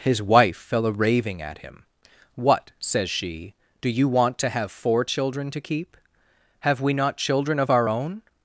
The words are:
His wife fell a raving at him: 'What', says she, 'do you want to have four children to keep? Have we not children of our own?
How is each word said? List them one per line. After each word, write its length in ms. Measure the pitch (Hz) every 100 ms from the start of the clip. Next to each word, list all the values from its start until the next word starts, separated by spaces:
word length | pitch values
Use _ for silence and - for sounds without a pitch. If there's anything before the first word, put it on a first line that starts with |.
His 180 | 135 110
wife 360 | 101 113 110 82
fell 300 | - 117 113
a 40 |
raving 500 | 104 107 120 107 90
at 160 | 73 76
him: 240 | - - _ _ _ _ _
'What', 360 | - 123 123 - _
says 300 | - 120 92
she, 440 | - 90 82 92 _ _ _
'do 80 | 123
you 180 | 117 139
want 300 | 123 123 -
to 120 | 127
have 220 | 117 104
four 320 | - 120 113
children 460 | 127 - 135 135 139
to 80 | 147
keep? 380 | - 156 175 _ _ _ _ _ _ _
Have 200 | 143 131
we 140 | 135
not 240 | 139 139 -
children 420 | - 139 143 151
of 120 | 139
our 200 | 123 113
own? 340 | 113 147 214 _ _